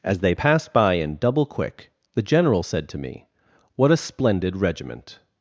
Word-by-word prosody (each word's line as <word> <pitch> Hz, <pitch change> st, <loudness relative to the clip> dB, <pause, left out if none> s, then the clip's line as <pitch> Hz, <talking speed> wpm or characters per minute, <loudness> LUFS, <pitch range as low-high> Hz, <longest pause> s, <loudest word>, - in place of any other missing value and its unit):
As 95 Hz, 0 st, -2 dB
they 95 Hz, -2 st, +2 dB
passed 155 Hz, -, +1 dB
by 105 Hz, -5 st, +4 dB
in 75 Hz, -3 st, -3 dB
double 125 Hz, -, +1 dB
quick, -, -, -8 dB, 0.2 s
the 115 Hz, -, 0 dB
General 150 Hz, -, +3 dB
said -, -, -5 dB
to -, -, -10 dB
me: 65 Hz, -2 st, -12 dB, 0.5 s
"What 135 Hz, +4 st, +4 dB
a 165 Hz, -, +6 dB
splendid 95 Hz, -, -2 dB
regiment!" 80 Hz, -11 st, -6 dB
100 Hz, 180 wpm, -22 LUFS, 85-140 Hz, 0.5 s, a